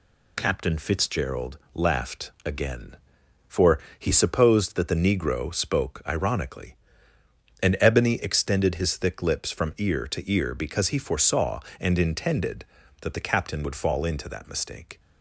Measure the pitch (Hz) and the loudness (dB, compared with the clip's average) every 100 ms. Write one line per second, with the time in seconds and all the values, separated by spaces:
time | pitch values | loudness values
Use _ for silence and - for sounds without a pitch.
0 | _ _ _ - - 98 - 78 - 98 | _ _ _ -4 -2 -2 -2 -2 0 0
1 | - 80 65 64 64 - _ 80 85 65 | 0 -2 -2 -4 -6 -10 _ 0 0 0
2 | 62 - - _ - 69 69 60 50 - | -4 -10 -16 _ -8 -4 -6 -6 -12 -20
3 | _ _ _ _ _ - 87 76 - - | _ _ _ _ _ 6 6 6 0 -6
4 | - - 92 - 120 110 95 - 87 85 | 0 2 2 6 6 6 2 -2 0 2
5 | 92 101 78 62 67 - - 73 65 - | 2 2 0 -2 -4 -6 0 0 0 -6
6 | - 78 98 117 64 - 50 _ _ _ | -6 -2 0 -2 -4 -10 -18 _ _ _
7 | _ _ _ _ _ _ 95 98 104 120 | _ _ _ _ _ _ 0 6 6 6
8 | 120 117 98 - - 98 95 85 90 - | 4 0 -2 -2 0 2 2 2 -2 0
9 | 92 - 85 76 - - 80 - 101 71 | -4 0 -2 -2 -4 -4 -4 -2 -2 -2
10 | 58 - - 98 64 62 80 - 101 139 | -4 -8 -2 -2 -2 -4 -4 -2 0 -2
11 | - 80 - 143 62 53 - - 92 87 | -4 0 2 2 0 -4 -12 -4 0 2
12 | 82 78 165 143 - - - - - _ | 2 0 -2 -2 -2 -6 -16 -20 -20 _
13 | 80 - - 101 - 76 71 69 82 69 | -8 -6 -2 -2 -2 -6 -6 -2 -2 0
14 | 82 78 - 50 - - - 57 - - | -2 -4 -8 -12 -10 -10 -10 -12 -18 -20
15 | _ _ | _ _